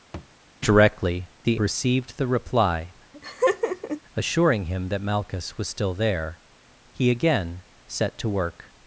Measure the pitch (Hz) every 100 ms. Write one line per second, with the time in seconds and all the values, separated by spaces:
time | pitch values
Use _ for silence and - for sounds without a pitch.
0 | _ - - _ _ _ - 104 104 -
1 | 90 90 90 - - 110 104 - 127 127
2 | 127 - 127 123 - 123 98 82 82 -
3 | - - - - - - - 359 - 302
4 | - - - - 170 110 85 92 92 98
5 | 101 104 95 92 - - 101 - 101 92
6 | 110 87 78 82 _ _ _ _ _ -
7 | 123 120 165 123 85 90 - - - -
8 | 104 - 113 98 85 - - -